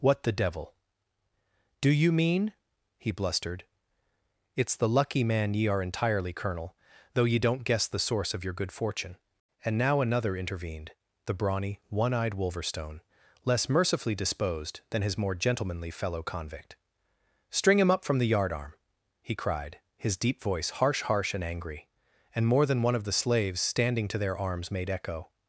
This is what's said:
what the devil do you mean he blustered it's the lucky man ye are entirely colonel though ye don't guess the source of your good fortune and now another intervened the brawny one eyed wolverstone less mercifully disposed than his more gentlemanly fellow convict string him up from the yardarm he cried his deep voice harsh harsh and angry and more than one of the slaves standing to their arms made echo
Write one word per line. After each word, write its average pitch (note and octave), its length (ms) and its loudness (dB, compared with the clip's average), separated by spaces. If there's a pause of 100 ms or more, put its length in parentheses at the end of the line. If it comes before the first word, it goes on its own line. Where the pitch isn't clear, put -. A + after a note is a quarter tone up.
what C3+ 220 4
the A#2+ 80 2
devil F2+ 420 -2 (1040)
do C#3 120 6
you D3+ 200 4
mean E3+ 420 2 (440)
he - 140 -2
blustered F2+ 540 -4 (880)
it's - 200 0
the A2+ 140 2
lucky C3 340 2
man A2 300 2
ye G#2+ 140 2
are G2 120 2
entirely F#2 540 0
colonel F2 420 -6 (380)
though A#2+ 120 4
ye A#2 120 4
don't A#2 280 0
guess A2+ 200 2
the - 140 -4
source - 340 -2
of F2+ 80 -6
your F#2 120 -6
good F#2 180 -6
fortune G2+ 460 -6 (480)
and A2 120 0
now C#3+ 220 2
another A2+ 380 0
intervened E2+ 540 -8 (340)
the G#2 80 -2
brawny G2 560 -2
one A2+ 240 0
eyed A2+ 180 0
wolverstone E2+ 680 -6 (420)
less B2 240 0
mercifully C#3 480 2
disposed F2+ 640 -4 (100)
than G#2+ 120 -2
his G2 160 -2
more G2 180 -2
gentlemanly F2+ 540 -2
fellow E2+ 340 -6
convict D#2 540 -10 (720)
string G3+ 300 4
him F#3 120 6
up F#3 140 0
from C3+ 140 2
the A2+ 140 4
yardarm E2 420 -2 (460)
he A2 140 -6
cried D2+ 440 -4 (180)
his G#2 180 -2
deep - 260 0
voice F2+ 280 -2
harsh - 320 0
harsh G#2 320 0
and F#2 100 -4
angry E2+ 460 -8 (440)
and A2+ 140 2
more C#3 180 6
than C3 160 2
one A#2+ 140 4
of G#2+ 80 -2
the G2+ 80 -4
slaves G#2 480 0
standing A#2 480 0
to G#2+ 100 -4
their G2 200 0
arms F2+ 340 -4
made F#2 180 -2
echo E2+ 400 -6 (180)